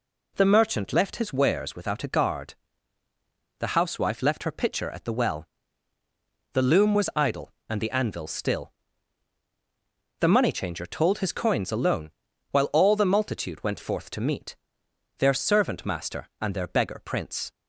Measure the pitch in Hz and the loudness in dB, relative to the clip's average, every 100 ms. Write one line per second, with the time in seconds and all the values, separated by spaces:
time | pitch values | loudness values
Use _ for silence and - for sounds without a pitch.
0 | _ _ _ - 196 208 220 - 95 151 | _ _ _ 2 4 6 4 -2 0 0
1 | 196 - 233 131 135 76 69 - 90 104 | 0 -4 -4 2 2 2 -6 -6 -6 -4
2 | - 160 117 76 71 - _ _ _ _ | -2 0 0 -2 -10 -18 _ _ _ _
3 | _ _ _ _ _ _ 110 165 180 - | _ _ _ _ _ _ -2 0 0 0
4 | 95 113 131 156 165 - 240 - 87 - | -2 2 0 0 -6 -2 -2 -2 -6 -6
5 | - 113 113 78 78 _ _ _ _ _ | -4 -2 -2 -2 -10 _ _ _ _ _
6 | _ _ _ _ _ 131 127 175 208 208 | _ _ _ _ _ 0 4 4 4 2
7 | 196 - 139 - - _ - 110 107 127 | 0 0 0 -2 -10 _ -6 -4 -2 0
8 | 120 85 78 - - 90 71 _ _ _ | -2 -4 -8 -4 -2 -2 -4 _ _ _
9 | _ _ _ _ _ _ _ _ _ _ | _ _ _ _ _ _ _ _ _ _
10 | _ _ 170 220 233 - 90 85 87 - | _ _ 4 6 4 0 -6 -6 -8 0
11 | 165 208 - - 226 143 95 110 165 104 | 2 2 -2 -2 0 0 0 0 0 -2
12 | 78 _ _ _ _ 139 139 156 196 208 | -6 _ _ _ _ 0 2 4 4 4
13 | 190 208 214 - - 80 104 104 - 92 | 4 2 0 -6 -6 -4 -4 -4 -4 -4
14 | - - 123 151 - - _ _ _ _ | -4 -4 -2 -4 -8 -20 _ _ _ _
15 | _ _ 135 131 - 214 190 90 101 80 | _ _ 0 2 2 2 2 -4 -4 -4
16 | - 71 - _ 107 92 90 127 113 78 | -6 -10 -10 _ -4 -4 -2 -2 -2 -6
17 | - 117 82 - - _ | -6 -6 -6 -10 -12 _